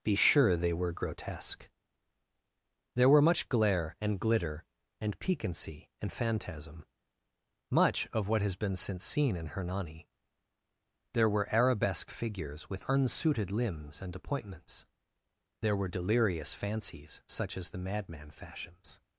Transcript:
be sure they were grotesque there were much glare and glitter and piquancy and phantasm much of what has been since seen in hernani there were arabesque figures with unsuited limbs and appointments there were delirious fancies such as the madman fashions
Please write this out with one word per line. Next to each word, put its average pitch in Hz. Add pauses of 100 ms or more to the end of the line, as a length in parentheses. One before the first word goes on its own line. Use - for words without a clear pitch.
be 104
sure 110
they 85
were 87
grotesque - (1300)
there 127
were 147
much 160
glare 98
and 104
glitter 90 (340)
and 107
piquancy - (100)
and 101
phantasm 80 (840)
much 139
of 104
what 110
has 98
been 98
since 92
seen 139
in 82
hernani 87 (1040)
there 113
were 104
arabesque 110
figures 90
with -
unsuited 131
limbs 87
and 90
appointments 101 (760)
there 107
were 98
delirious 90
fancies 104
such -
as 90
the 95
madman 90
fashions - (180)